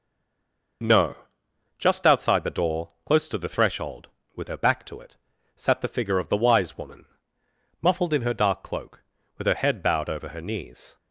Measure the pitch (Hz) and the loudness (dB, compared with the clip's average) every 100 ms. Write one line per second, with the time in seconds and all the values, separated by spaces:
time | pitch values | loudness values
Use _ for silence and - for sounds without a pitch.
0 | _ _ _ _ _ _ _ _ 113 107 | _ _ _ _ _ _ _ _ 4 4
1 | 80 - _ _ _ _ _ _ 175 - | 4 -2 _ _ _ _ _ _ 0 2
2 | 165 139 - 95 80 - 85 80 85 _ | 4 4 4 0 0 -2 -2 -2 -6 _
3 | - 151 - 101 82 - 107 - 76 62 | 0 0 0 -6 -4 0 0 0 -8 -10
4 | - _ _ - 87 80 120 131 - 65 | -18 _ _ -12 -8 0 0 0 -8 -16
5 | 58 _ _ _ _ _ - 127 123 - | -16 _ _ _ _ _ -2 -2 -2 -4
6 | 98 95 87 104 120 117 87 - 69 69 | -2 -2 0 2 4 4 2 -8 -12 -14
7 | - _ _ _ _ _ _ _ 170 180 | -20 _ _ _ _ _ _ _ -2 0
8 | 175 147 120 110 104 95 - 82 62 - | 0 0 -2 0 0 0 -4 -6 -6 -20
9 | _ _ _ _ 98 90 139 110 87 80 | _ _ _ _ -2 0 0 0 0 0
10 | 78 78 76 82 87 107 65 62 - _ | -2 -6 -8 -8 -6 -6 -8 -16 -20 _
11 | _ | _